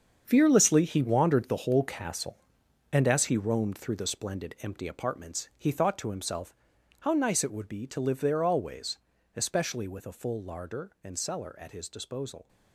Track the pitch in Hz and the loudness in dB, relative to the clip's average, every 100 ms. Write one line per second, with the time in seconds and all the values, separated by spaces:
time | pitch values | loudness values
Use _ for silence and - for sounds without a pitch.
0 | _ _ - 247 311 240 - 156 170 156 | _ _ 4 6 8 8 8 4 4 0
1 | 120 120 165 135 - 107 - 127 139 - | 4 4 6 4 2 -4 2 2 2 -6
2 | 85 - - - _ _ _ _ _ 143 | -8 -6 -10 -12 _ _ _ _ _ 2
3 | 123 135 - 113 101 113 107 98 - 101 | 4 4 2 2 2 2 0 -2 -6 -4
4 | 92 - 101 98 85 - 107 95 87 - | -4 -6 -6 -6 -8 -8 -10 -6 -8 -4
5 | 123 - 82 - - _ 151 139 175 - | -6 -6 -10 -10 -10 _ -2 2 0 0
6 | 113 95 - 85 92 _ _ _ _ _ | -6 -6 -6 -6 -8 _ _ _ _ _
7 | 285 320 254 180 - 107 101 101 127 - | 0 0 2 0 -2 -6 -8 -10 -8 -2
8 | 131 131 143 151 170 165 80 64 - - | 0 2 0 2 2 0 -2 -10 -10 -12
9 | _ _ _ - - - - 123 98 95 | _ _ _ -8 -2 -2 -2 -6 -6 -8
10 | 101 - 123 113 92 85 87 110 - _ | -12 -8 -6 -6 -6 -10 -8 -10 -12 _
11 | 98 90 - 175 90 - 82 92 80 92 | -12 -8 -6 -6 -10 -14 -14 -14 -12 -12
12 | - 127 135 - - _ _ | -10 -8 -8 -12 -20 _ _